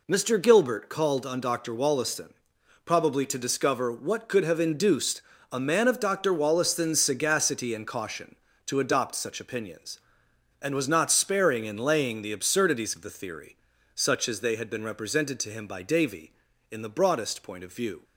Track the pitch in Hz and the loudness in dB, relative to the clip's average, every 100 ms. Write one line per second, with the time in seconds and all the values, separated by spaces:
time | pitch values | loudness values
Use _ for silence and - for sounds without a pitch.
0 | - 190 - 220 226 220 135 104 - - | 0 0 2 4 10 8 8 -2 -6 -2
1 | 156 135 131 127 123 117 - 117 143 143 | 0 0 -2 -4 -2 -2 -4 0 2 2
2 | 110 - 80 _ _ _ _ _ - 170 | -2 -6 -12 _ _ _ _ _ 0 2
3 | 160 139 135 131 120 - 147 123 123 117 | 4 0 -2 -4 -4 0 0 0 -4 -4
4 | 143 220 - 196 160 160 165 147 202 131 | -4 -4 0 0 2 0 0 2 2 2
5 | - - _ - _ 127 135 180 240 247 | 0 -6 _ -20 _ -4 0 2 2 2
6 | 202 196 196 170 147 170 165 - 160 151 | -2 0 0 2 2 4 2 0 0 0
7 | - 127 151 151 - 143 120 110 110 123 | 0 0 2 2 2 -2 -4 -6 -6 -6
8 | 107 - - _ _ _ - 139 127 135 | -6 -10 -14 _ _ _ -4 -2 2 2
9 | 117 - 101 - - 123 101 78 - - | 0 -4 -8 -10 -8 -8 -8 -14 -16 -16
10 | _ _ _ _ _ _ 143 139 135 160 | _ _ _ _ _ _ -4 -4 2 2
11 | 151 - - 196 180 120 110 104 131 156 | 4 2 2 4 4 2 -4 -4 0 2
12 | 131 110 104 104 - 185 190 127 107 - | 0 -4 -6 -4 0 2 2 2 -2 -6
13 | - - 95 78 - _ _ _ _ - | -12 -10 -10 -12 -16 _ _ _ _ -4
14 | - 127 - 104 117 113 113 110 110 107 | 0 0 -2 -2 -2 -2 -4 -6 -6 -8
15 | 107 151 143 131 107 110 104 95 90 160 | -2 -2 -2 -6 -8 -8 -10 -12 0 0
16 | 147 90 80 _ _ _ _ 113 110 117 | 0 -4 -16 _ _ _ _ -12 -8 2
17 | 190 147 98 - - 92 90 - 117 80 | 2 2 -4 -8 -12 -14 -14 -6 -6 -8
18 | _ | _